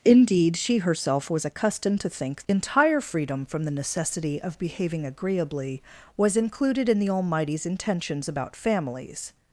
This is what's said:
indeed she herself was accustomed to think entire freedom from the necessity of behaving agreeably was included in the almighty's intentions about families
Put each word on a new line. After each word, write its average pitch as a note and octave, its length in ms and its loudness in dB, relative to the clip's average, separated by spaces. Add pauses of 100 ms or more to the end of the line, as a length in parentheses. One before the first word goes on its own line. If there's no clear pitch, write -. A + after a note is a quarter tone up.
indeed F#3+ 540 8
she A#3+ 220 0
herself D#3+ 500 0
was D#3+ 160 -2
accustomed G3+ 560 -2
to - 80 -4
think C#3 380 -8
entire C#4+ 540 2
freedom C#3 420 -4
from D#3 200 -6
the D3+ 60 -4
necessity D3 680 -4
of F3 180 -8
behaving E3+ 460 -4
agreeably D3 760 -4 (340)
was G3+ 200 2
included A#3+ 520 0
in G#3+ 120 4
the G3+ 100 0
almighty's D#3+ 560 -2
intentions F3 640 -4
about C#3+ 280 -6
families C#3+ 760 -4 (180)